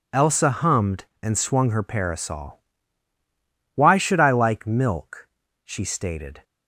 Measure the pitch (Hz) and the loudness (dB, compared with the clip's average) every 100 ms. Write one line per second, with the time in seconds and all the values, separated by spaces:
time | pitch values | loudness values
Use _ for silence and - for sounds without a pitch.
0 | _ 127 156 - 151 120 170 131 101 95 | _ 0 2 2 0 2 2 2 2 -4
1 | - _ 110 107 - 131 131 110 101 110 | -12 _ -4 -4 0 0 2 0 -4 -4
2 | 90 82 - 76 71 - _ _ _ _ | -4 -6 -8 -10 -12 -18 _ _ _ _
3 | _ _ _ _ _ _ _ - 151 190 | _ _ _ _ _ _ _ 2 4 4
4 | - 175 143 123 113 110 113 113 131 82 | 2 2 4 4 2 0 -2 -2 0 -4
5 | - - _ _ _ _ - - 95 - | -10 -20 _ _ _ _ -14 -8 -8 -6
6 | 92 80 71 69 _ _ | -6 -8 -10 -16 _ _